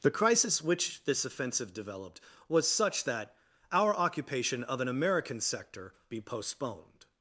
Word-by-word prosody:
The 145 - +4
crisis 225 -5 +5
which 175 +1 0
this 140 -1 +1
offensive 125 -6 -4
developed 95 -5 -11 0.3
was 160 -1 +4
such 195 +4 +3
that - - -5 0.4
our 210 0 +4
occupation 140 - -1
of 130 +2 -4
an 130 - -1
American 140 0 0
sector 95 -2 -4 0.2
be 115 -2 -7
postponed. 105 - -8
140 Hz, 140 wpm, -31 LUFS, 120-175 Hz, 0.4 s, crisis